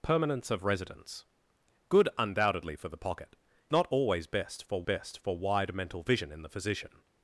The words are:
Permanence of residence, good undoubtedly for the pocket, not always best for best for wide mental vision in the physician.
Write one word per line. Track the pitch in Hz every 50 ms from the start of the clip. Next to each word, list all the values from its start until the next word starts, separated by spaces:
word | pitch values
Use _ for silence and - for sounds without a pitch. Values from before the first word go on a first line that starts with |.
| -
Permanence | - 160 165 160 147 143 123 - -
of | 117 92 90
residence, | 101 101 92 92 - - - - - - - - _ _ _ _ _ _ _ _ _ _ _ _
good | _ 175 202 196 - -
undoubtedly | - 113 104 92 101 107 104 92 85 80 80 76
for | - - 82
the | 78
pocket, | - - 95 87 - 78 _ - _ _ _ _ _ _ _
not | 151 165 175 -
always | - 135 139 110 92 85 80
best | - - 101 92 - - -
for | - _ 104 92
best | 87 104 98 - - - -
for | - _ 101 90
wide | 85 92 98 101 101 98 92 92
mental | 95 92 87 - 90 82
vision | - 127 110 95 73 76
in | 80 80
the | 80
physician. | - 101 - 104 101 - - - - - _ _ _ _